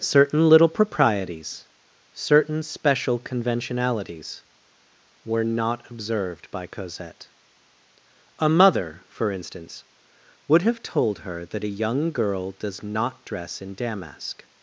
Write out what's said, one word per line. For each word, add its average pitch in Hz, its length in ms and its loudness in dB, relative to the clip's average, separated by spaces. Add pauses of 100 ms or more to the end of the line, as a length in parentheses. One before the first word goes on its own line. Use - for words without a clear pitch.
Certain 151 480 4
little 160 180 10
proprieties, 104 1000 0 (440)
certain 151 520 2
special 131 560 0
conventionalities, 117 1200 -4 (840)
were 113 200 0
not 113 480 0
observed 104 580 -4
by 92 160 -8
Cosette. 87 640 -12 (1080)
A 156 100 2
mother, 131 580 4
for - 220 -2
instance, 92 540 -8 (640)
would 165 160 4
have 226 200 0
told 113 360 0
her 85 280 -8
that 101 180 -6
a 101 140 -4
young 131 340 0
girl 98 400 -2
does - 280 -8
not 110 440 -4
dress 87 360 -8
in 98 140 -10
damask. 101 720 -8 (180)